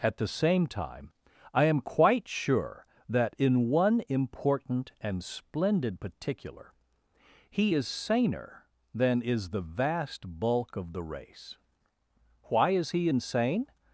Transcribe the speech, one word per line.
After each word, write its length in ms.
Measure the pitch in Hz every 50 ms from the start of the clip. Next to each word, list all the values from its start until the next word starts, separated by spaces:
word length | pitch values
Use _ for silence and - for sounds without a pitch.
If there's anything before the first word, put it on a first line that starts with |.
| -
At 140 | 113 -
the 100 | - 113
same 380 | - - - 156 160 180 185 175
time, 480 | - - 104 101 131 120 - - - _ _ _ _ _ _ - - -
I 120 | 127 147
am 140 | 160 156 139
quite 480 | - - - - 160 190 240 262 -
sure 580 | - - - - - 135 107 73 55 - - - _ _ _ _
that 280 | - 107 123 117 107 -
in 320 | - 135 131 127 123 120 117
one 320 | 135 165 185 208 226 233 -
important 840 | - 139 131 135 123 - - - 143 139 131 _ - 127 127 127 - _ _
and 240 | - 107 95 90 87
splendid 760 | - - - _ _ - 151 175 202 214 185 131 113 92 -
particular 760 | - 98 - _ - - 139 - - 80 67 - - - _ _ _ _ _ _ _ _ _ _ _ - - - _ _
he 240 | - - 214 214
is 140 | 170 147 127
saner 800 | - - - - - 220 247 247 185 101 67 55 - - - _ _ _ _ _ _
than 300 | - 110 127 127 123 120
is 280 | 113 120 123 113 98 85
the 100 | 87 101
vast 640 | 87 80 82 92 127 147 165 175 151 - - - -
bulk 480 | 95 82 80 110 117 120 120 120 _ -
of 180 | 104 90 85
the 100 | 82 92
race. 540 | 85 78 76 71 - - - - - - - _ _ _ _ _ _ _ _ _ _ _ _ _ _ _ _ _
Why 280 | _ - 120 110 127 170
is 200 | 190 185 165 -
he 180 | - 175 175
insane? 600 | 165 139 123 - - - 123 117 123 160 220 269 _ _ _ _ _